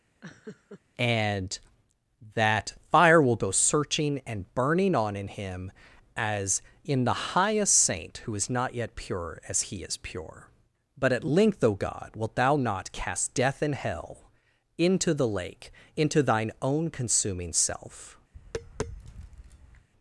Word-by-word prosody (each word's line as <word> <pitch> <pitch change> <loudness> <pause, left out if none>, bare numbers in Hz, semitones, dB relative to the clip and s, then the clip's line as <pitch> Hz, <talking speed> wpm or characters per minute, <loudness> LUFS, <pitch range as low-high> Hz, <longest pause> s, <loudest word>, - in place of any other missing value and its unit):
And 105 -5 -1 0.8
that 110 -2 +1 0.2
fire 165 +1 +9
will 125 -6 +3
go 100 - -3
searching 145 - +2
and 100 -5 -10
burning 170 +9 +2
on 105 -6 -1
in 100 0 -8
him, 95 -2 -11 0.4
as 100 -4 -1 0.2
in 135 -4 0
the 120 - +1
highest 200 +2 +2
saint - - +4
who 115 - -9
is 100 -1 -2
not 125 0 -3
yet 115 -5 -7
pure - - -9
as - - +2
he - - -10
is - - -5
pure. - - -14 0.5
But 130 -1 +1
at 120 -2 -1
length, 205 0 +3
O 105 - +4
God, - - -8
wilt 110 0 -7
thou 130 +4 +4
not 115 -9 -3
cast - - -3
Death 135 +2 0
and 150 -2 0
Hell 105 - -9 0.5
into 175 0 +2
the 135 -5 0
lake 95 -5 -8 0.3
into 155 0 +2
thine 110 -5 0
own 150 +5 -1
consuming 105 - 0
self? - - -1
120 Hz, 135 wpm, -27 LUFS, 105-150 Hz, 0.8 s, fire